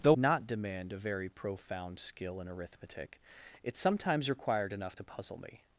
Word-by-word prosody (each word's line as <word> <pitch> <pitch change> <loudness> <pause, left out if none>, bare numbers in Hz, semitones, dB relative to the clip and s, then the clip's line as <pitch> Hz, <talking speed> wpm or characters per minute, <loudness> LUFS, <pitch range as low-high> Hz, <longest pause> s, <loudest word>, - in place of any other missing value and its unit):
Though 150 +1 +12
not 135 -1 +6
demand 100 -5 -3
a 100 - -5
very 95 -2 -2
profound 90 -3 -5
skill 95 0 -4
in 90 - -8
arithmetic, 90 -1 -10 0.4
it 120 - -3
sometimes 170 -7 +5
required 105 -6 +2
enough 95 -2 -6
to - - -11
puzzle - - -8
me. - - -14
100 Hz, 165 wpm, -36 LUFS, 95-125 Hz, 0.4 s, Though